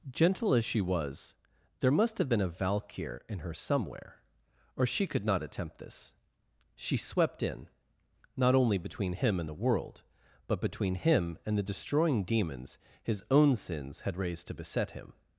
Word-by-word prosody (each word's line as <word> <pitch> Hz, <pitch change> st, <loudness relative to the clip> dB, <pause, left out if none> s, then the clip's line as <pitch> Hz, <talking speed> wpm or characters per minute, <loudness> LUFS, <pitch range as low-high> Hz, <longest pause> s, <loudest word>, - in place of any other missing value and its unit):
Gentle 180 Hz, -, +3 dB
as 115 Hz, -2 st, +3 dB
she 115 Hz, -, +1 dB
was, 85 Hz, -7 st, -3 dB, 0.4 s
there 130 Hz, -, +4 dB
must 220 Hz, -, +3 dB
have -, -, +1 dB
been 115 Hz, -5 st, +2 dB
a 95 Hz, -, +2 dB
Valkyr 95 Hz, +4 st, -4 dB
in 105 Hz, -4 st, -5 dB
her 85 Hz, 0 st, -7 dB
somewhere, 70 Hz, -4 st, -3 dB, 0.5 s
or 130 Hz, -, +3 dB
she 195 Hz, +10 st, +1 dB
could 105 Hz, -, -2 dB
not 100 Hz, -6 st, +2 dB
attempt 75 Hz, -, -7 dB
this. -, -, -10 dB, 0.6 s
She -, -, -1 dB
swept -, -, +1 dB
in, -, -, -4 dB, 0.7 s
not 130 Hz, 0 st, +5 dB
only 120 Hz, -6 st, +5 dB
between 95 Hz, 0 st, -4 dB
him 95 Hz, +1 st, +1 dB
and 80 Hz, -2 st, -4 dB
the 75 Hz, -, -7 dB
world, -, -, -1 dB, 0.4 s
but -, -, -1 dB
between 95 Hz, -1 st, -1 dB
him 90 Hz, -, +2 dB
and 105 Hz, -1 st, +1 dB
the 100 Hz, -, +2 dB
destroying 125 Hz, -, +1 dB
demons 80 Hz, -, -2 dB, 0.2 s
his 105 Hz, -5 st, -2 dB
own 145 Hz, -1 st, +7 dB
sins 75 Hz, -, -4 dB
had 95 Hz, -3 st, -4 dB
raised 90 Hz, -2 st, -3 dB
to -, -, -5 dB
beset -, -, -2 dB
him. -, -, -13 dB
100 Hz, 170 wpm, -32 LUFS, 90-130 Hz, 0.7 s, own